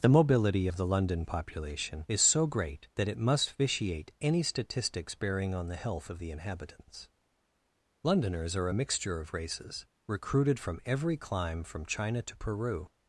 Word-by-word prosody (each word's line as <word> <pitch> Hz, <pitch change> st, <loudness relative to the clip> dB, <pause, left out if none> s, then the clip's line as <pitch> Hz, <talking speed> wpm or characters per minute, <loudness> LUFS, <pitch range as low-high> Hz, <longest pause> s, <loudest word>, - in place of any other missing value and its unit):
The 115 Hz, -, +8 dB
mobility 120 Hz, -, +7 dB
of 90 Hz, -1 st, -2 dB
the 95 Hz, -2 st, 0 dB
London 90 Hz, -3 st, +1 dB
population 80 Hz, -3 st, -6 dB
is 105 Hz, -2 st, +1 dB
so 160 Hz, +1 st, +9 dB
great 95 Hz, -, -4 dB
that 105 Hz, 0 st, 0 dB
it 105 Hz, -, -4 dB
must 135 Hz, +5 st, +3 dB
vitiate 105 Hz, -, 0 dB
any 160 Hz, +3 st, +3 dB
statistics 125 Hz, -, -2 dB
bearing 95 Hz, -2 st, -2 dB
on 90 Hz, -2 st, -4 dB
the 90 Hz, -, -6 dB
health 85 Hz, -, -6 dB
of 85 Hz, -, -10 dB
the 85 Hz, -1 st, -8 dB
inhabitants. 85 Hz, +4 st, -11 dB, 0.9 s
"Londoners" 95 Hz, -, +1 dB
are 90 Hz, -1 st, 0 dB
a 90 Hz, -, -1 dB
mixture 100 Hz, -, 0 dB
of 80 Hz, -1 st, -13 dB
races, 80 Hz, 0 st, -6 dB, 0.2 s
recruited 135 Hz, +6 st, +2 dB
from 85 Hz, -5 st, -6 dB
every 150 Hz, +6 st, 0 dB
clime 85 Hz, -, -4 dB
from 80 Hz, -1 st, -10 dB
China 110 Hz, +6 st, -2 dB
to 100 Hz, -, -10 dB
Peru. 110 Hz, -3 st, -4 dB
95 Hz, 165 wpm, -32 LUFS, 85-125 Hz, 0.9 s, so